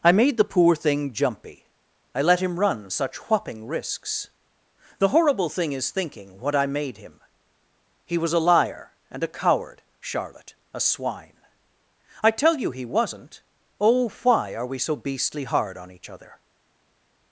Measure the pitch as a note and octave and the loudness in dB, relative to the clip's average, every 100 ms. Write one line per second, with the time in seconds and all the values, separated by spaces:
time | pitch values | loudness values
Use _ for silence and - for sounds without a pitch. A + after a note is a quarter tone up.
0 | E3+ F#3+ C4+ A3+ G#3 F#3 E3+ D#3+ D#3 C#3+ | 6 6 4 2 2 6 4 4 2 0
1 | C#3+ A2 C3+ G#2+ E2+ D2+ _ _ _ _ | -4 0 -2 -2 -16 -20 _ _ _ _
2 | _ C3+ D#3 F3+ F#3 F3 G3+ A#2 G2 - | _ -2 2 2 2 0 0 0 -6 -4
3 | C3+ - - G#3+ - A2 A2+ D3+ - - | -4 -6 -2 -2 -2 -10 -6 -6 -6 -10
4 | - - - _ _ _ _ _ _ _ | -8 -8 -10 _ _ _ _ _ _ _
5 | G3 C4+ D#4+ A3 E3 - D#3+ C3+ - F#3+ | 2 4 2 0 -2 -2 -4 -4 -4 -4
6 | F3 - G2 F#2+ B2+ C#3+ C#3 C#3+ C#3+ G#2+ | -6 -10 -18 -6 -2 0 0 -2 -6 -10
7 | F#2+ D2 _ _ _ _ _ _ _ _ | -18 -20 _ _ _ _ _ _ _ _
8 | _ E3+ D#3+ E3 E3 E3+ A#2 - - _ | _ -2 0 2 4 4 4 -4 -16 _
9 | _ C3+ D#3+ - F3+ C3 D#2 A#1 _ _ | _ -6 -6 0 2 2 0 -14 _ _
10 | - B2+ F2+ C#2 - _ _ B2 - - | -6 -6 -6 -12 -20 _ _ -4 -4 -2
11 | B2+ G2 D#2+ _ _ _ _ _ _ _ | -6 -6 -16 _ _ _ _ _ _ _
12 | _ - A3+ A3 D#4 D4 G3+ B2+ A#2+ E3+ | _ 0 0 4 2 2 -4 -4 -2 0
13 | A#3 G2 A#2+ - _ _ _ _ G#3 B3+ | -2 -6 -16 -20 _ _ _ _ 2 4
14 | A#3+ - B3 G3 G2+ G#2+ B2 C3 - C#3+ | 0 0 4 4 2 -6 -6 -4 -4 -2
15 | C#3 C3+ - D3+ B2+ C#3 G#2 F#2 F2+ F#2 | -4 -4 -4 -4 -2 0 -2 -8 -14 -16
16 | - F#2 F2+ - _ _ _ _ _ _ | -16 -16 -16 -20 _ _ _ _ _ _
17 | _ _ _ | _ _ _